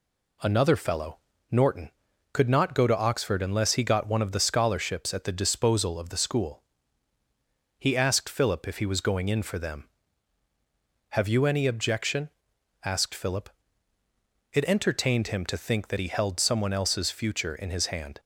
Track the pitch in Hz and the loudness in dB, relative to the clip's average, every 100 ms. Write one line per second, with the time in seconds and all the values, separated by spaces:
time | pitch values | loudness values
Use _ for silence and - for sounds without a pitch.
0 | _ _ _ _ 107 107 139 143 - 82 | _ _ _ _ 2 4 4 4 0 -2
1 | 78 - _ _ _ 117 135 - 78 _ | -4 -12 _ _ _ 2 2 0 -12 _
2 | _ _ _ - 123 135 180 - 123 110 | _ _ _ 0 4 4 2 2 2 4
3 | 110 117 - 98 95 104 107 - 113 107 | 2 -2 -2 -2 0 0 2 0 2 0
4 | 104 110 101 95 - 123 117 95 - 90 | 2 0 0 0 0 2 2 2 -2 -4
5 | - 92 - 92 98 - 117 113 92 85 | -4 -4 -4 -2 -2 2 2 2 0 -4
6 | 87 - - 120 82 - _ _ _ _ | -8 -4 -2 0 -2 -8 _ _ _ _
7 | _ _ _ _ _ _ _ _ 135 123 | _ _ _ _ _ _ _ _ 0 2
8 | 135 - - - 127 82 - - 101 95 | 2 2 -2 0 2 2 -4 -4 -2 0
9 | - 95 92 110 - 92 80 76 - _ | 0 0 0 -2 -2 -6 -6 -10 -16 _
10 | _ _ _ _ _ _ _ _ _ _ | _ _ _ _ _ _ _ _ _ _
11 | _ - 101 120 143 143 135 117 117 110 | _ -2 2 2 2 2 0 0 -2 -2
12 | - 143 147 _ _ _ _ _ 98 95 | -2 -4 -6 _ _ _ _ _ -4 -2
13 | - - 95 92 - _ _ _ _ _ | -2 -4 -4 -4 -8 _ _ _ _ _
14 | _ _ _ _ _ 147 143 202 - 143 | _ _ _ _ _ -2 2 2 2 0
15 | 131 120 107 101 87 95 - 110 - 98 | 2 2 0 -2 -4 -8 -2 -2 -2 -4
16 | 92 - 101 90 - 117 101 98 95 - | -2 -2 -2 0 0 2 0 0 0 0
17 | 87 - 110 - 82 76 95 87 - 85 | -4 -2 -4 -2 -4 -6 -6 -2 -2 -4
18 | 71 71 | -10 -14